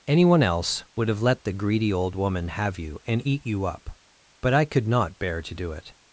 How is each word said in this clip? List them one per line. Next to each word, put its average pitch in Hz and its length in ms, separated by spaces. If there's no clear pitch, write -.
Anyone 175 360
else 87 400
would 113 120
have 107 140
let 123 220
the 98 100
greedy 104 400
old 92 220
woman 95 340
have 101 300
you, 78 260
and 117 180
eat 139 220
you 101 200
up, - 320
but 127 120
I 151 120
could 131 220
not 113 320
bear 82 220
to 80 120
do 85 200
it. - 200